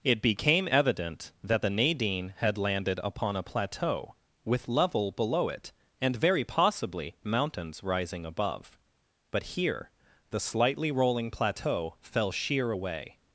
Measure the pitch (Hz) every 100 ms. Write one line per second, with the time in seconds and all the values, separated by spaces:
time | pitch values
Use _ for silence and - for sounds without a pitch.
0 | 139 113 117 101 147 170 190 135 135 92
1 | 85 80 - _ 98 113 101 101 139 151
2 | 107 92 92 - 110 104 101 98 95 92
3 | 101 - 107 98 - 113 101 - 170 87
4 | - - _ _ - 123 - 123 180 113
5 | 101 95 110 160 117 - - _ _ _
6 | 131 120 165 185 120 - 190 - 101 87
7 | 78 - 107 113 151 101 82 78 95 92
8 | 87 87 82 80 101 52 - _ _ _
9 | _ _ _ 104 - - 175 87 - _
10 | _ _ _ 107 - 113 123 143 156 131
11 | 127 120 117 - 107 - 151 104 82 -
12 | - 120 101 - - 139 120 101 92 80
13 | - - _